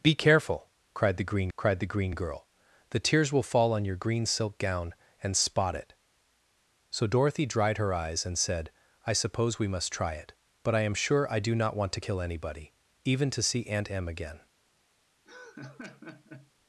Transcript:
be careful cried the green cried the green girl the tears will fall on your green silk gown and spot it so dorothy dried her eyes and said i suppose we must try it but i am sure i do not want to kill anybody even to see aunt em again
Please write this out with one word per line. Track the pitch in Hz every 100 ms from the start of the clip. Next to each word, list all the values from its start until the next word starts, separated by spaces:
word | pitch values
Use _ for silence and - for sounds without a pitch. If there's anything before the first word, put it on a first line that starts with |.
be | 151
careful | 156 151 156 - 80 - _ _
cried | - 104 92
the | 95
green | 101 92 -
cried | 107 92
the | 92
green | 104 95
girl | 85 85 69 _ _ _ _ _
the | 117
tears | - 151 143
will | 139
fall | - 123 117
on | 107
your | 101 90
green | 113 117
silk | 113 - 107 -
gown | 98 90 87 - _ _
and | 98
spot | 92 - - 92
it | 76 - - _ _ _ _ _ _ _ _ _
so | - 113
dorothy | 127 143 -
dried | 135 113 107 107
her | 101
eyes | 87 80 82
and | 92 87
said | - 85 80 _ _ _
i | -
suppose | 113 110 - 117 110
we | 101
must | 92 -
try | - 87
it | 78 - _ _ _
but | 120
i | 110
am | 107
sure | 101 - 143 143
i | 113
do | 107
not | 117 110
want | 104 98
to | -
kill | - 95
anybody | 87 82 80 76 78 _ _ _
even | 135 131 139
to | 120
see | - 123 107
aunt | 104 104
em | 98 87
again | 82 78 78 _ _ _ _ _ _ _ _ _ 494 480 - 135 - 240 - 180 - _ 139 - _